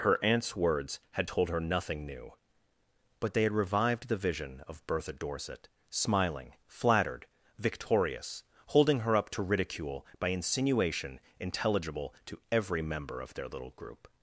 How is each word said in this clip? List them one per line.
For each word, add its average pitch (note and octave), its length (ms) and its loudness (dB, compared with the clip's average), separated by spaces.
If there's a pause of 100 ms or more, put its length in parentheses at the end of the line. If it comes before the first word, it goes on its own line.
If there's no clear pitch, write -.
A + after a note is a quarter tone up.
Her G#2 220 4
aunt's A#2 320 2
words D#2 440 0 (120)
had F#2 180 -2
told F2+ 220 2
her E2+ 100 -2
nothing E2 460 -2
new; B1 280 -10 (840)
but A2 140 -2
they A2 100 4
had G#2+ 80 4
revived G#2+ 560 2
the A2+ 100 0
vision D2 500 -2
of D#2+ 200 -12
Bertha D#2 260 -2
Dorset, C#2 540 -8 (220)
smiling, F2 680 0 (120)
flattered, F#2+ 600 2 (300)
victorious, - 840 0 (240)
holding C#3+ 340 6
her A2 160 4
up G2+ 140 2
to - 100 -4
ridicule E2+ 640 -2 (140)
by F2+ 100 0
insinuation F#2 880 0 (200)
intelligible E2 760 -2 (140)
to - 120 -12 (120)
every F#2 300 0
member D2 400 -4
of C2 120 -12
their C2+ 140 -6
little C2 240 -10
group. - 360 -16 (160)